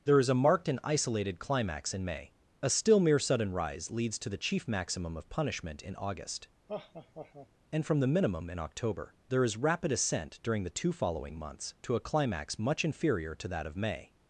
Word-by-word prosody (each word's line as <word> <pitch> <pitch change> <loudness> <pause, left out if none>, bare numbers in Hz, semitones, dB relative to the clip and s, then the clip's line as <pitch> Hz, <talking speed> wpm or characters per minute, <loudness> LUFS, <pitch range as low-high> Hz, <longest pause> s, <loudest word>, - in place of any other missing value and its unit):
There 145 0 +8
is 135 0 +4
a 135 - +5
marked 150 +8 +5
and 140 -6 +1
isolated 110 - 0
climax 100 - -1
in 95 -1 -4
May; 85 -7 -7 0.3
a - - +2
still 220 -2 +7
mere 155 -6 +6
sudden 115 -9 +2
rise 90 -1 -4
leads 115 -1 -1
to - - -7
the 100 - -5
chief 190 -6 -1
maximum 90 -6 -3
of 80 - -12
punishment 75 -4 -4
in 95 0 -10
August; 100 -3 -6 1.3
and 155 0 0
from 160 -3 +2
the 130 - +3
minimum 95 - +2
in 90 -1 -7
October 80 - -5
there 130 0 +3
is 110 -4 +1
rapid 160 +7 +1
ascent - - 0
during 110 -3 -1
the 90 - -6
two 175 0 0
following 80 - -4
months 75 -3 -9
to - - 0
a - - -2
climax 110 - -1
much 150 +8 +1
inferior 130 - 0
to - - -8
that 80 -3 -5
of 75 - -11
May. 100 -2 -4
110 Hz, 195 wpm, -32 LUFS, 85-145 Hz, 1.3 s, There